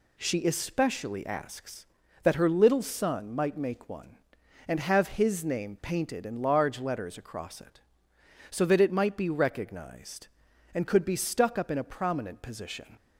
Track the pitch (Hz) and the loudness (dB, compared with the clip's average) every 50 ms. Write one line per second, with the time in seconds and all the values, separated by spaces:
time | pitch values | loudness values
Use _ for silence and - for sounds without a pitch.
0 | _ _ _ _ - - - 170 - 170 156 - - - - - 262 254 - - | _ _ _ _ -4 -2 -2 0 0 0 0 0 -6 -4 0 2 2 2 2 -4
1 | - 110 101 98 - - 104 85 - - - - _ - - - - _ _ _ | -6 -6 -6 -4 -4 -4 -6 -6 -6 -12 -18 -18 _ -18 -18 -18 -20 _ _ _
2 | _ _ _ - _ 170 147 147 170 165 165 180 208 240 269 269 196 - - - | _ _ _ 2 _ 2 4 4 2 2 6 8 8 8 8 6 0 -4 -6 -4
3 | 208 175 135 107 104 104 117 135 151 147 - 156 143 127 120 - - - 98 76 | -2 -2 -2 -4 -6 -6 -4 -2 -2 -2 -2 -6 -6 -6 -6 -8 -10 -14 -14 -14
4 | 62 67 - _ _ _ - _ _ _ _ - - - 165 156 139 165 196 196 | -14 -20 -20 _ _ _ -20 _ _ _ _ -18 -6 -4 -4 -2 0 4 4 4
5 | 185 - - - 208 220 202 175 160 160 135 113 104 101 101 - - - 175 170 | 4 2 2 2 2 2 2 -2 -2 -2 -2 -2 -4 -8 -12 -12 -6 -4 -2 -2
6 | 160 - 120 90 87 107 117 117 123 131 143 151 151 143 123 127 127 135 127 117 | -2 -4 -6 -10 -8 -8 -6 -2 0 4 4 4 4 2 0 -4 -4 -4 -4 -4
7 | 98 87 - 110 - - - 92 82 82 - - - - _ - _ _ _ _ | -6 -8 -10 -14 -18 -12 -10 -10 -10 -10 -14 -18 -20 -20 _ -20 _ _ _ _
8 | _ _ _ _ _ _ - - - - - - 185 165 190 190 202 180 180 190 | _ _ _ _ _ _ -20 -20 -20 -12 0 0 4 4 8 6 6 4 4 0
9 | 202 208 202 - 196 175 156 147 147 135 - 127 104 - 98 87 78 64 62 62 | 0 0 0 -2 -4 -2 2 2 2 2 2 -4 -8 -8 -8 -12 -12 -14 -16 -16
10 | - - - - - - _ _ _ _ _ _ _ _ - 170 175 - - 196 | -16 -16 -16 -16 -18 -20 _ _ _ _ _ _ _ _ -4 -4 0 4 4 4
11 | 160 185 185 - - - - - 240 233 240 202 - - 151 139 131 - - - | 4 2 -2 -2 -4 -2 2 2 2 2 2 -4 -4 -2 -4 -4 -4 -6 -8 -4
12 | 190 180 175 147 110 92 82 - - 123 113 104 95 82 - - - - - - | -4 -2 -2 -2 -4 -8 -10 -12 -14 -14 -12 -12 -10 -10 -10 -12 -12 -16 -20 -20
13 | _ _ _ | _ _ _